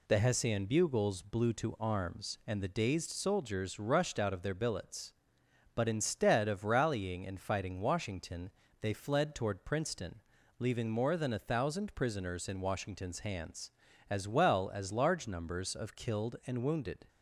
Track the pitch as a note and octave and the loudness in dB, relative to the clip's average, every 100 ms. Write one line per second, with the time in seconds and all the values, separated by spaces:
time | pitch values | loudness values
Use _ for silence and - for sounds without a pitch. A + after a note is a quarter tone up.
0 | - G#2+ B2 A#2+ B2 G2+ G2 D3 F3+ B2 | 4 4 4 4 2 0 2 2 4 4
1 | G#2 F#2 - A2+ A#2 A2 A#2 - A2 G#2 | 2 -2 -4 2 2 2 -4 -2 0 0
2 | F2 F#2 - - - G#2 F#2+ G#2 A2+ D#3+ | -2 -4 -10 -10 -6 -4 -2 0 2 2
3 | D#3 - F#3+ G3+ B2 F#2+ F#2+ - G#2+ D#3 | -2 -4 0 0 0 -4 -4 -4 2 2
4 | F3 - G2+ F#2 G2 F#2 A#2+ F#2+ - - | 2 0 0 0 -4 -2 -2 -2 -6 -14
5 | - _ _ _ _ _ _ - A#2 A2 | -14 _ _ _ _ _ _ 0 0 2
6 | - - G#3 C3+ G#2+ F#2+ G#2 A#2+ D#3+ B2+ | -2 4 6 6 4 0 4 4 4 2
7 | F#2+ F2+ F#2+ F#2+ - G#2 F#2+ F#2 A2 E3+ | -2 -4 -6 -8 0 0 0 -2 0 0
8 | - F#2 - F2 F2+ _ _ _ A2 G#2 | -2 -8 -6 -8 -8 _ _ _ -2 -2
9 | - C#3+ D3+ D3+ A2 G2 - D3+ D3+ - | 0 0 0 0 -2 -2 -2 -2 -2 -6
10 | F2 - _ _ _ _ B2 A#2+ A2+ A2 | -10 -12 _ _ _ _ 0 0 0 2
11 | C3+ F3 D3 A2 - A#2+ C#3+ E3 G#3 - | 2 2 0 -2 0 0 2 -2 -6 -2
12 | B2+ G2+ F2+ F2 - F#2+ F#2 F#2+ - F#2+ | -2 0 -4 -4 -4 -2 -2 -2 -4 -8
13 | F#2 F2 A2 F#2 D#2+ - - _ _ - | -8 -6 -6 -6 -6 -10 -14 _ _ -20
14 | - G2+ F#2+ A2+ F3+ G2+ F#2+ G2+ G2 G#2+ | -4 -4 0 4 6 4 0 -4 -4 2
15 | D3 F3+ - F2 E2 F2 F#2 - A2 - | 2 2 -4 -6 -4 -4 -4 -6 -8 -6
16 | - G#2 A2+ - - B2+ B2+ D#3+ G#2+ D2 | -4 -2 -2 -6 -6 -2 0 -2 -4 -8
17 | - _ | -14 _